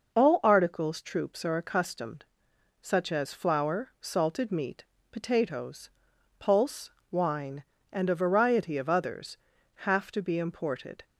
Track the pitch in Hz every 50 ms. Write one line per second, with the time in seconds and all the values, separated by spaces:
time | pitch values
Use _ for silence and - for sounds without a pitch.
0 | _ _ _ 226 254 294 330 - - 220 208 190 180 170 - - 160 156 156 -
1 | _ - - 175 147 139 - - - 170 160 165 165 - - 185 175 - - -
2 | 117 113 - 151 - _ _ _ _ _ _ _ _ _ _ _ - - 202 185
3 | 180 - 170 147 139 - - - - 180 160 147 147 151 165 202 262 - _ _
4 | - - - 196 160 160 165 - 262 214 190 160 143 - - - - _ _ _
5 | _ _ - 214 - - 247 233 226 - 151 123 123 127 135 - - - _ _
6 | _ _ _ _ _ _ _ _ - - 196 202 254 285 - - - - _ _
7 | _ _ - 180 180 160 147 147 143 135 139 143 - _ _ _ _ _ - 196
8 | 185 185 180 160 185 175 190 208 233 247 247 226 - - 151 135 127 151 170 185
9 | 170 120 107 - - - - _ _ _ _ _ _ _ _ - - 208 190 196
10 | 196 - - 214 180 185 170 170 170 170 - - 170 151 127 - - - - -
11 | - _ _